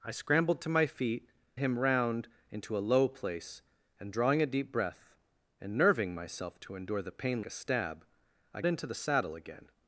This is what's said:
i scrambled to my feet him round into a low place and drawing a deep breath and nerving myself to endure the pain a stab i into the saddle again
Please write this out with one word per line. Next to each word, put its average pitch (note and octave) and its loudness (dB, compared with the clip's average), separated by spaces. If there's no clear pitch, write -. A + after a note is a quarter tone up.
i A#2 -6
scrambled D#3+ 2
to - -6
my D#3+ 4
feet A#2+ -2
him B2+ 0
round A#2+ 2
into G#2+ -4
a - 2
low B2+ 4
place F#2 -8
and G2+ -10
drawing C3 4
a D3+ 4
deep C3+ -4
breath - -4
and G2+ -6
nerving B2 4
myself F2 -8
to G2 -10
endure G2 -4
the F2+ -8
pain B2 -4
a F#2 -10
stab F2 -4
i - -6
into E3+ 0
the A#2 -6
saddle G#2 0
again E2 -14